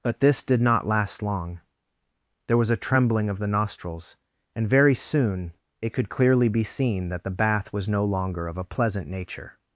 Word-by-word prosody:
But 120 -1 -3
this 140 -1 +4
did 125 -2 +2
not 120 -3 +3
last 105 -2 0
long; 90 -4 -5 0.9
there 115 - +3
was 120 -1 +2
a 115 - +2
trembling 115 -5 +1
of 100 -1 -5
the 105 - -3
nostrils, 100 -5 -4 0.4
and 115 -1 -2
very 135 +4 +6
soon 100 - 0 0.3
it 115 -1 -4
could 100 - -2
clearly 125 0 +4
be 115 0 0
seen 105 -6 -1
that 90 -1 -7
the 95 - -5
bath 105 +2 0
was 100 -1 -3
no 105 -1 0
longer 95 -4 -3
of 85 +1 -9
a 90 - -4
pleasant 100 +1 -2
nature. 95 -1 -9
105 Hz, 190 wpm, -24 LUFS, 95-115 Hz, 0.9 s, very